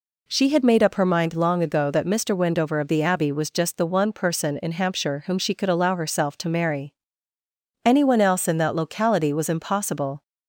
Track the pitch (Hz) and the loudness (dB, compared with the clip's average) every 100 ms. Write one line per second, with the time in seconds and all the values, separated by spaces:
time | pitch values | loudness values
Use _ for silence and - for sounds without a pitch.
0 | _ _ _ - 269 302 247 226 208 - | _ _ _ 0 2 4 4 4 4 2
1 | 185 170 165 160 170 175 165 156 143 151 | 2 2 0 0 0 2 0 0 2 0
2 | 165 214 - 190 175 170 156 151 143 156 | 0 -2 -2 0 0 0 0 -2 0 0
3 | 156 180 147 143 151 - 170 - 170 185 | 0 0 0 -2 -4 -2 -4 -2 -2 0
4 | 214 - 180 170 156 143 165 165 185 190 | -2 -2 -4 -2 -4 -4 -6 -4 -4 -2
5 | 151 143 - 185 - 190 190 170 180 180 | -4 -6 -4 -4 -4 -2 -2 0 0 0
6 | 156 - 147 - 170 165 170 143 143 _ | -4 -2 -4 -4 -4 -2 -2 -4 -8 _
7 | _ _ _ _ _ _ _ _ 233 277 | _ _ _ _ _ _ _ _ 2 4
8 | 277 240 196 185 - 165 156 160 160 - | 4 4 4 2 0 0 0 -2 -6 -2
9 | 220 196 151 147 156 165 - 202 202 151 | 0 2 0 -2 -2 -4 -4 -4 -4 -4
10 | 139 143 _ _ | -6 -8 _ _